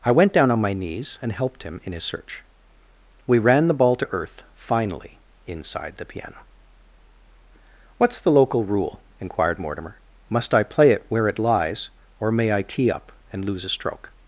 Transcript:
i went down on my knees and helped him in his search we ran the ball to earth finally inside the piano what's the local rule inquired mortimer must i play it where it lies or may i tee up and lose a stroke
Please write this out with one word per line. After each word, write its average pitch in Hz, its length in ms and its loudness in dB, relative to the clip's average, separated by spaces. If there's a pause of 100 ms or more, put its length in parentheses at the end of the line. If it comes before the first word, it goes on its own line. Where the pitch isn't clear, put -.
i 120 80 2
went 180 220 4
down 143 160 4
on 117 100 2
my 101 140 0
knees 95 480 -8
and 120 100 -4
helped 113 300 -6
him 82 220 -12
in 92 100 -10
his 82 100 -8
search - 400 -10 (840)
we 123 120 4
ran 127 300 4
the 165 60 2
ball 123 220 4
to - 160 -6
earth - 320 -8 (100)
finally - 680 -4 (260)
inside 78 520 -10
the - 80 -12
piano - 320 -16 (1600)
what's 240 240 0
the 175 100 2
local 131 320 4
rule 98 380 -4 (180)
inquired 85 380 -2
mortimer 80 420 -10 (300)
must 120 240 -2
i 110 100 4
play 147 280 4
it - 180 0
where 110 180 0
it 101 100 -2
lies 107 520 -2 (280)
or 110 140 -2
may 113 180 0
i 101 120 0
tee 120 280 -2
up - 220 -6 (220)
and 98 120 -8
lose 95 200 -6
a 95 40 -10
stroke - 440 -8 (140)